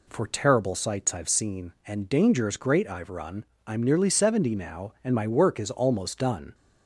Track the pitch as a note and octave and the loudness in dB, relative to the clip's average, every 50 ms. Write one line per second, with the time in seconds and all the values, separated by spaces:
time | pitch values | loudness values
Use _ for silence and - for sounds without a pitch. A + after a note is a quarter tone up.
0 | _ _ - - A2+ - - - - C#3+ C3+ A2+ G2 G2 F#2 - - A2+ G#2 G2+ | _ _ -6 -6 -6 -6 -6 2 4 6 6 6 4 -2 -4 -4 -4 -4 -4 -2
1 | - - - F2 E2 - - - A2 G#2+ G2 F#2 F2+ F2 - _ _ - G#2 G#2 | -2 -4 -4 -4 -4 -2 -2 -2 -2 -4 -6 -6 -10 -12 -14 _ _ -8 -6 -6
2 | G2+ F#2+ C3+ D3 G3+ A#3+ A3 B2+ A2 G#2 - - - B2+ C#3 F3 G#3+ - F#2 F2+ | -2 0 2 4 6 6 4 4 2 -2 -4 -4 0 2 2 2 2 -2 -8 -10
3 | F2 G2 F#2 E2+ D#2 D#2+ F#2 G#2 - _ _ _ _ - A2 A2 A#2 B2+ D3 F3 | -10 -10 -10 -10 -10 -8 -10 -10 -12 _ _ _ _ -6 -4 -2 2 2 4 4
4 | G3 G3 - - G3 A3 A3+ A3+ D#3+ A#2+ A2 G2 F2 D#2+ D#2+ E2+ F#2+ G#2 _ _ | 4 2 2 4 2 4 4 2 0 0 0 -2 -6 -8 -10 -10 -12 -12 _ _
5 | - B2+ B2+ A2+ G#2+ A2 A2+ C3+ F#3 F3+ - - G#2+ G2 - - B2 C3+ B2+ G2 | -2 -2 0 0 0 0 4 4 4 4 2 -2 -6 -6 -2 0 0 2 2 0
6 | F#2 F2 - - B2+ B2+ A2 E2 C#2+ - - _ _ _ _ _ _ | -4 -6 -4 -2 -2 -2 -2 -4 -8 -16 -18 _ _ _ _ _ _